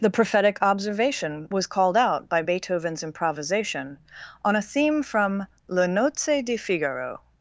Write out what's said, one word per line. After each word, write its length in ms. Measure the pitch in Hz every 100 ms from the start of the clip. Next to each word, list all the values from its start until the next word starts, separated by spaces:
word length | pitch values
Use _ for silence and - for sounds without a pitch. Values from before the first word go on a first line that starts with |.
The 80 | 214
prophetic 540 | 208 214 208 202 202
observation 840 | 202 202 208 202 254 269 156 151 156
was 180 | 196 180
called 300 | 202 185 196
out 320 | 240 151 -
by 140 | 170
Beethoven's 640 | 160 180 - 175 165 160
improvisation 920 | 160 156 165 151 151 202 208 143 135 143 _ - - -
on 100 | 208
a 60 | 208
theme 400 | 202 277 302 302
from 460 | 269 214 202 196 196 _ -
"Le 180 | 180 180
Nozze 560 | 185 277 - - 285
di 140 | 240 226
Figaro." 640 | - 175 147 127 127 107 _ _